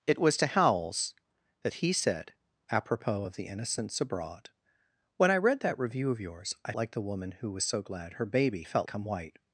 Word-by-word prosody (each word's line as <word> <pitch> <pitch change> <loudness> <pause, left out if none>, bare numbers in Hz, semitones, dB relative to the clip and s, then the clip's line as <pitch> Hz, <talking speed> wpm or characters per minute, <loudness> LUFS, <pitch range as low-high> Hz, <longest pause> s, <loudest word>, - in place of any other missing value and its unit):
It 150 - +5
was 155 -3 +6
to 155 - +5
Howells - - +3 0.5
that - - -2
he 175 +2 +1
said, - - +1 0.4
apropos 100 -2 0
of 95 -1 -8
"The - - -8
Innocents 110 +2 -3
Abroad": - - -5 0.7
"When 185 -1 +7
I 190 - +7
read 240 +8 +5
that - - 0
review 130 +1 -1
of 120 -4 -1
yours 85 -2 -6
I - - -4
like 115 0 -3
the 115 - -3
woman 95 -2 -6
who 105 +3 -7
was 95 0 0
so 100 - 0
glad 85 -3 -10
her 115 - -2
baby 125 -5 +2
felt - - -1
come 105 - -7
white." 95 -7 -6
110 Hz, 200 wpm, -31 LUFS, 95-135 Hz, 0.7 s, When